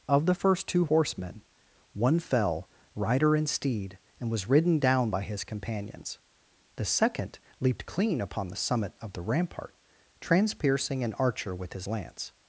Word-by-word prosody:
Of 140 +2 +4
the 180 0 +4
first 190 0 +2
two 175 -1 +3
horsemen, 135 - 0 0.5
one 125 +10 +3
fell, 105 - 0 0.3
rider 150 +6 +3
and 155 0 +1
steed, 100 -10 -2 0.2
and 115 -2 -3
was 110 -2 -2
ridden 160 +4 +5
down 130 -4 +3
by 95 -1 -1
his 105 -1 -5
companions. 105 -1 -7 0.6
The - - -3
second - - +1 0.2
leaped 130 -1 0
clean 190 - 0
upon 100 -1 -4
the 100 - -11
summit 110 -3 0
of 110 -4 -10
the 85 - -8
rampart, 170 - -2 0.5
transpiercing 140 -8 +2
an 115 -2 -2
archer 125 -7 -1
with 90 -1 -8
his 95 0 -8
lance. 105 -4 -6
125 Hz, 160 wpm, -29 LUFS, 100-155 Hz, 0.6 s, ridden